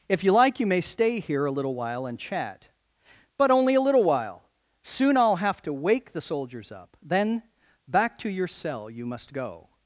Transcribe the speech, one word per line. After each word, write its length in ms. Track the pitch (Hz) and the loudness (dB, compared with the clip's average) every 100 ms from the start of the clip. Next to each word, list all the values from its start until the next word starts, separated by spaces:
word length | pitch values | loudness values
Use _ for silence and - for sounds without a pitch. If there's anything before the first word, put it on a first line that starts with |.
| - | -2
If 140 | 190 | 0
you 80 | 190 | 4
like 280 | 208 262 - | 6 4 2
you 80 | 214 | 0
may 140 | 185 | 0
stay 380 | - - 226 240 | -2 -2 -2 -2
here 260 | 165 139 | -4 -2
a 60 | 143 | -2
little 240 | 139 135 | -2 -4
while 300 | 123 117 120 | -4 -6 -6
and 140 | 131 117 | -8 -10
chat. 500 | - 190 113 95 - _ _ _ _ - _ - | -8 -6 -6 -10 -20 _ _ _ _ -20 _ 0
But 140 | 269 | 4
only 240 | 262 262 | 4 4
a 60 | 262 | 4
little 220 | 269 269 | 4 4
while. 460 | 185 135 107 87 _ _ _ _ | 4 2 -2 -12 _ _ _ _
Soon 340 | - - 269 262 | -12 0 2 4
I'll 200 | 233 180 | 4 2
have 240 | 202 185 | 0 -2
to 100 | - | -6
wake 380 | 139 165 247 - | -4 2 0 0
the 100 | 160 | -12
soldiers 520 | - 147 127 123 101 | -6 -6 -6 -12 -16
up; 260 | 98 90 _ | -18 -20 _
then, 400 | 151 185 214 226 _ _ _ _ - | -2 0 0 -4 _ _ _ _ -2
back 300 | 180 226 - | 0 0 -4
to 100 | 214 | -6
your 180 | 185 180 | -4 -4
cell 420 | - 160 127 107 | -4 -6 -8 -10
you 160 | 117 | -10
must 300 | 120 120 - | -8 -8 -10
go." 360 | 135 120 85 82 _ | -8 -8 -10 _ _